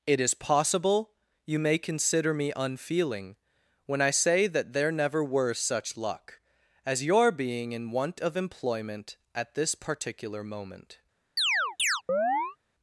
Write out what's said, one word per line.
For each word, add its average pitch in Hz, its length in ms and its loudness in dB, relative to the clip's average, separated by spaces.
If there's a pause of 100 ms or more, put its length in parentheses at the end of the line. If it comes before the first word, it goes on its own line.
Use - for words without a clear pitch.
It 143 120 4
is 123 140 0
possible 190 760 2 (340)
you 156 140 -2
may 151 180 2
consider 160 560 0
me 147 220 0
unfeeling 131 800 -4 (500)
when 139 160 0
I 139 80 4
say 175 380 4
that 147 260 -2
there 143 180 2
never 151 320 0
were 131 300 2
such - 440 -2
luck 104 420 -8 (460)
as 135 180 -2
your 220 280 6
being 120 420 -4
in 117 180 -6
want 135 280 -2
of 160 160 -2
employment 110 840 -4 (180)
at 120 180 -4
this 156 220 0
particular 110 680 -6
moment. 98 580 -12 (1800)